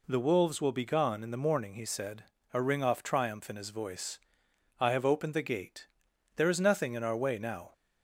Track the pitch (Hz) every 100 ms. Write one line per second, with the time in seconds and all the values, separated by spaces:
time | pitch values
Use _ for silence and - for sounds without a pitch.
0 | - 127 131 180 170 143 143 123 117 156
1 | 139 107 113 120 147 151 101 101 110 -
2 | 101 107 - _ _ 123 127 143 131 117
3 | - 143 120 107 - 104 101 107 104 92
4 | - - _ _ _ _ _ _ 120 127
5 | 135 147 160 156 143 110 90 - - _
6 | _ _ _ - 160 175 196 196 139 120
7 | 113 113 135 113 113 95 90 _ _ _